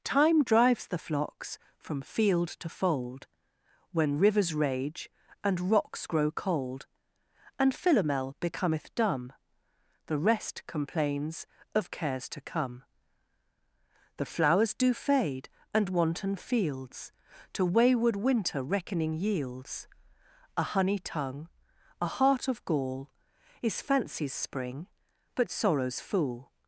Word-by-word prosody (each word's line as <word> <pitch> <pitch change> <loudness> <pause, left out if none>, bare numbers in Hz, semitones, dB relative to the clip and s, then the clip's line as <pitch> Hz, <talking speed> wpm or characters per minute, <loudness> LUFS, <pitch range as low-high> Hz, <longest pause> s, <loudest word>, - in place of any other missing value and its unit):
Time 305 +2 +5
drives 240 0 +5
the 180 - -2
flocks 150 -2 -4 0.2
from 145 -3 -6
field 175 +1 +2
to 170 - -8
fold, 140 -7 -2 0.6
When 155 -4 +2
rivers 200 -1 +4
rage 145 0 -2 0.3
and 185 -1 0
rocks 215 -2 +2
grow 150 -2 +1
cold; 135 -7 -3 0.7
And 265 -1 +4
Philomel 145 - +2
becometh 170 -2 -2
dumb; 135 - 0 0.7
The 155 - -1
rest 215 +9 0
complains 150 0 -2 0.3
of 215 - +1
cares 135 -6 -3
to 150 - -8
come. 130 -4 -5 1.3
The - - -2
flowers 185 +8 +3
do 255 +2 +3
fade, 235 - 0 0.2
and 210 -3 +3
wanton 180 +3 0
fields 150 - -3 0.4
To 185 - +1
wayward 235 +4 +5
winter 205 - +1
reckoning 170 0 -1
yields: 150 -8 -3 0.7
A - - +2
honey 195 0 +1
tongue, 145 -2 -5 0.5
a - - 0
heart 270 -1 +3
of 255 -4 -2
gall, 135 -3 -2 0.5
Is 230 -3 -1
fancy's 240 - 0
spring, 130 +5 -5 0.5
but 245 - +1
sorrow's 135 - +1
fool. 135 - -3
170 Hz, 115 wpm, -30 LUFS, 140-215 Hz, 1.3 s, Time